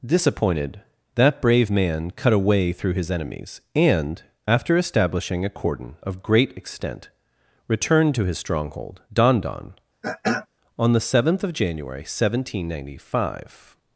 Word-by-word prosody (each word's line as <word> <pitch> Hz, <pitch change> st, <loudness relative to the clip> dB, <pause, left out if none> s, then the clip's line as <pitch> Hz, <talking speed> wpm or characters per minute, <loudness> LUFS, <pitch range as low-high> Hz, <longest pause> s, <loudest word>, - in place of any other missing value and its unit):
Disappointed, 105 Hz, -, +1 dB, 0.3 s
that 135 Hz, +4 st, +4 dB
brave 120 Hz, -2 st, +5 dB
man 90 Hz, -4 st, 0 dB
cut 120 Hz, +3 st, +1 dB
a 105 Hz, -, +5 dB
way 95 Hz, -3 st, +3 dB
through 90 Hz, +1 st, -2 dB
his 90 Hz, -1 st, -3 dB
enemies, 80 Hz, -5 st, -6 dB, 0.2 s
and, 80 Hz, +1 st, +2 dB, 0.2 s
after 120 Hz, +10 st, +3 dB
establishing 90 Hz, -, 0 dB
a 100 Hz, -, -1 dB
cordon 65 Hz, -6 st, -6 dB
of 95 Hz, -1 st, -7 dB
great 110 Hz, +6 st, +3 dB
extent, -, -, -9 dB, 0.6 s
returned 155 Hz, +6 st, +3 dB
to 110 Hz, -6 st, 0 dB
his 90 Hz, -4 st, -2 dB
stronghold, 75 Hz, -2 st, -6 dB
Dondon, -, -, +2 dB, 1.0 s
on 120 Hz, +1 st, +3 dB
the 115 Hz, -, +5 dB
seventh 160 Hz, -, +2 dB
of 180 Hz, -4 st, -2 dB
January, 75 Hz, -, -4 dB
seventeen 115 Hz, -8 st, -2 dB
ninety 70 Hz, -4 st, -4 dB
five. -, -, -13 dB
95 Hz, 135 wpm, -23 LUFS, 85-120 Hz, 1.0 s, brave